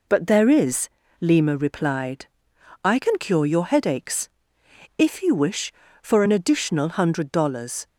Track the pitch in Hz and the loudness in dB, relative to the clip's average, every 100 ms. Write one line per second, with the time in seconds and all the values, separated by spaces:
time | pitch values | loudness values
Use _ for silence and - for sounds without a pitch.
0 | _ 202 170 214 226 302 139 127 - _ | _ -2 2 4 6 4 2 -2 -8 _
1 | _ _ 170 165 151 143 143 - 151 135 | _ _ 2 4 4 0 -4 -2 -4 -2
2 | 131 131 - _ _ _ - - 185 247 | -6 -10 -18 _ _ _ -20 -4 0 0
3 | - 415 - 170 147 170 175 294 196 131 | 0 -2 0 0 2 -2 0 0 0 -4
4 | - - - _ _ _ _ - - - | -6 -10 -10 _ _ _ _ -20 -16 0
5 | 320 - 370 196 147 - - _ _ _ | 0 0 -2 0 0 -2 -10 _ _ _
6 | - 220 202 208 180 294 - 160 156 185 | 0 2 4 2 2 0 0 -2 -2 0
7 | 170 165 143 170 151 127 120 - - | 0 0 -4 -2 -2 -4 -10 -12 -14